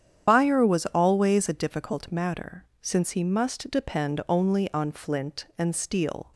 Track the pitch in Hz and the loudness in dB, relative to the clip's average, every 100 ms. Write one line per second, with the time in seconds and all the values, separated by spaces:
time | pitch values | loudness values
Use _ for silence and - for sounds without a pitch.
0 | _ _ - 233 285 269 226 170 - 170 | _ _ 4 4 6 4 4 2 0 2
1 | 180 196 196 202 185 156 156 - - 143 | 4 4 4 2 0 -4 -4 -4 -6 -8
2 | - 170 175 165 - 180 _ _ - 185 | -6 -4 -4 -6 -10 -16 _ _ -2 0
3 | 175 190 175 202 254 - - 269 - 156 | 0 -2 0 0 -2 -4 -4 -4 -2 -2
4 | 147 - - 175 185 196 196 151 151 - | -2 -4 0 2 2 2 0 -2 -4 -6
5 | - 147 143 - - - 170 165 - 196 | -4 -2 -4 -8 -14 -4 -2 -2 -4 -2
6 | 156 - - | -2 -4 -12